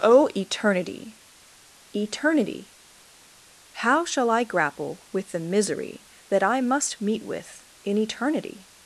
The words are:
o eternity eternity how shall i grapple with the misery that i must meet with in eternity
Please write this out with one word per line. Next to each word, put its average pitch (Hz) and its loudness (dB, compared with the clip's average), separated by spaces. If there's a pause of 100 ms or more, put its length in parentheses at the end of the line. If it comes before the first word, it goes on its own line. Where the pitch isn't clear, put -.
o 254 8
eternity 196 -2 (720)
eternity 214 -2 (960)
how 269 2
shall 254 0
i 233 2
grapple 160 -4
with - -6
the 175 -6
misery 190 -2 (220)
that 196 2
i 220 2
must 262 -2
meet 220 -2
with - -12 (180)
in 202 0
eternity 220 -4 (140)